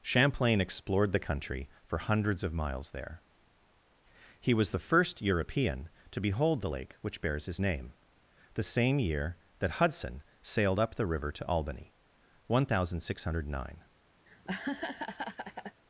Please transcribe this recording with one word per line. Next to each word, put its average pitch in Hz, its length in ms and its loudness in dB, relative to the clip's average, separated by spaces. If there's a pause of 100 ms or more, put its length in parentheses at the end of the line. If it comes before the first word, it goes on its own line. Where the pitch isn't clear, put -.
Champlain 123 580 4
explored 98 520 2
the 92 80 2
country 69 500 -4 (160)
for 82 140 -2
hundreds 104 440 2
of 85 100 -2
miles 69 360 -4
there. 69 320 -10 (1160)
He 127 140 2
was 110 180 4
the 87 80 0
first - 420 2
European 87 680 0 (200)
to - 120 -4
behold 117 400 0
the 85 100 -2
lake 65 320 -6
which - 200 -8
bears 76 260 -2
his 90 140 -6
name, 78 340 -2 (600)
the 113 100 -2
same 127 360 2
year 80 380 0 (220)
that 95 120 0
Hudson 71 520 -2 (200)
sailed 98 360 2
up 113 160 0
the 110 120 -2
river 76 240 0
to - 160 -8
Albany 73 480 -2 (500)
(one 131 220 2
thousand 90 340 0
six - 240 -6
hundred 80 240 -2
nine). 71 380 -8 (2000)